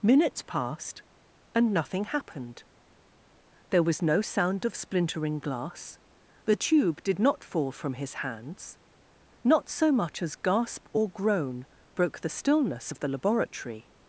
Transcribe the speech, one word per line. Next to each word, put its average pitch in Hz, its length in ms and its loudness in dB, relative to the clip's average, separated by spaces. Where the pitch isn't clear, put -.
Minutes 269 380 4
passed - 640 -6
and 233 180 4
nothing 190 340 0
happened. 127 580 -8
There 175 140 4
was 160 180 0
no 160 180 4
sound 190 460 -2
of 233 80 -2
splintering 160 640 -2
glass. 139 640 -8
The 214 100 4
tube 208 480 2
did 190 160 0
not 247 240 2
fall 139 300 -2
from 135 220 -4
his 131 280 -8
hands. 123 560 -10
Not 277 260 4
so 311 220 2
much 202 320 0
as 160 140 -4
gasp 214 560 0
or 214 180 0
groan 156 560 -2
broke - 240 0
the - 120 -4
stillness 277 600 0
of 143 100 -8
the 143 80 -2
laboratory. 135 840 -2